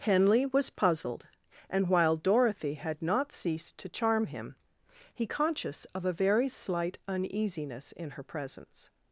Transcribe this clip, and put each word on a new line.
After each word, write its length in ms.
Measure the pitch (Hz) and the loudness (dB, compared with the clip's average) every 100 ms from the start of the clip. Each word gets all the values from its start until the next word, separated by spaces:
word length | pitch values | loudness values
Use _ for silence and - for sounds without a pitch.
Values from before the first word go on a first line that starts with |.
Henley 460 | - 185 196 226 269 | 4 4 6 4 4
was 240 | 269 269 | 0 0
puzzled, 560 | - 190 160 123 - - _ _ - - | 2 2 2 -2 -8 -12 _ _ -20 -4
and 180 | 196 180 | 0 4
while 280 | 180 160 | 4 4
Dorothy 580 | 160 185 226 240 - 147 | 4 4 4 4 2 -4
had 280 | 147 160 156 | -4 -4 -2
not 300 | 160 220 277 | 0 0 -2
ceased 460 | - 175 160 - - | -4 -2 -2 -6 -10
to 120 | 175 | -12
charm 380 | - 226 220 190 | -2 0 2 0
him, 280 | 123 117 - _ _ _ - - | -4 -8 -12 _ _ _ -20 -20
he 140 | - 226 | -6 -4
conscious 600 | - 311 311 151 147 - | 0 0 0 -4 -6 -8
of 120 | 185 180 | -2 -2
a 80 | |
very 340 | 170 190 214 | 2 2 4
slight 540 | 269 - - 175 175 - - | 2 -4 -4 -2 -2 -6 -6
uneasiness 840 | 190 185 214 214 165 147 123 - | -4 -2 0 -2 -2 -6 -6 -10
in 180 | - 160 | -8 -8
her 120 | 135 | -8
presence. 680 | 135 160 139 - - - - _ _ | -10 -8 -8 -10 -12 -14 -14 _ _